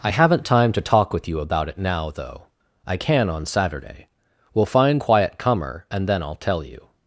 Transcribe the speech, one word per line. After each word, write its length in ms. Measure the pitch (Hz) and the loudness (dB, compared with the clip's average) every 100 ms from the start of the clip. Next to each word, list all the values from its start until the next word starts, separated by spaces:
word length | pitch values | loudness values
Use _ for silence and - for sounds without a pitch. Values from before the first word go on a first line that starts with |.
I 60 | 110 | -2
haven't 360 | 104 165 170 | 2 2 2
time 260 | - 120 120 | 4 4 4
to 100 | 107 | 0
talk 320 | - 110 98 | 2 2 4
with 140 | 85 - | -4 -4
you 120 | 80 | -6
about 300 | 76 80 76 | -4 -4 -4
it 80 | - | -6
now, 320 | 95 85 78 | -4 -4 -6
though. 380 | 73 65 - _ _ _ _ - | -10 -12 -14 _ _ _ _ -8
I 100 | 92 | -6
can 320 | - 147 101 | 0 0 0
on 180 | 80 78 | -4 -4
Saturday. 640 | 104 92 71 - - _ _ _ _ _ | -2 -2 -6 -14 -20 _ _ _ _ _
We'll 120 | 110 104 | 0 2
find 380 | 131 139 147 | 4 4 2
quiet 420 | - 107 95 - | 4 4 4 -2
comer 480 | 123 107 69 76 _ | 0 0 -2 -12 _
and 200 | 101 98 | -4 0
then 120 | 95 | -2
I'll 140 | 73 | -2
tell 300 | - - 87 | -6 -2 -2
you." 240 | 69 - _ _ | -4 -16 _ _